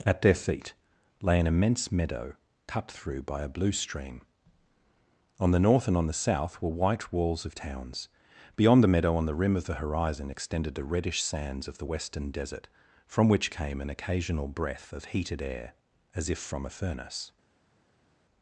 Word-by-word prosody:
At - - +2
their - - +10
feet - - -4 0.5
lay 85 0 +4
an 85 - +4
immense 105 +10 +3
meadow, 85 -4 -2 0.3
cut - - -5
through 65 0 -7
by 70 +2 -6
a 75 - -6
blue 95 +9 0
stream. 65 -9 -4 1.2
On 90 -1 +4
the 90 - +5
north 115 +7 +6
and 90 - +4
on 85 -2 +2
the 80 - -2
south 80 +5 0
were 85 - -2
white 95 +6 0
walls 85 -1 0
of - - -9
towns; 65 -1 -9 0.5
beyond 115 +4 +9
the 95 -6 +7
meadow 85 0 +4
on 80 - +1
the 75 -2 -2
rim 95 +3 +3
of 90 - -3
the 80 - -5
horizon 75 -2 -2
extended 80 +3 -4
the 70 - -6
reddish 85 +4 0
sands 70 -2 -4
of - - -11
the - - -8
western 70 -2 -5
desert, - - -8 0.4
from 110 0 +5
which 100 - +4
came 70 -1 -6
an 70 +1 -6
occasional 85 -2 -3
breath 70 - -6
of - - -11
heated - - -4
air, 65 -1 -8 0.4
as - - -4
if - - -1
from 70 -1 -6
a - - -8
furnace. - - -7
80 Hz, 180 wpm, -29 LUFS, 70-90 Hz, 1.2 s, their